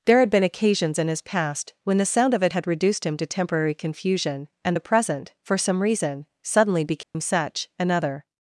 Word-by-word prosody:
There 230 +2 +8
had 250 -5 +5
been 205 -2 +5
occasions 185 -4 +1
in 165 -1 0
his 160 0 -2
past 155 -7 -3
when 195 -1 +2
the 195 0 +2
sound 245 +6 +3
of 230 - +2
it 180 -1 +3
had 180 -2 -3
reduced 190 +5 +1
him 155 -2 -2
to 160 0 -4
temporary 160 -3 -1
confusion, 155 -2 -3 0.2
and 180 -1 0
the 170 - 0
present, 200 -8 0
for 195 - 0
some 190 0 +1
reason, 155 -10 -1 0.2
suddenly 205 -7 +3
became 160 +1 -6
such 165 -3 -1
another. 170 -6 -1
175 Hz, 200 wpm, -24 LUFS, 155-195 Hz, 0.2 s, There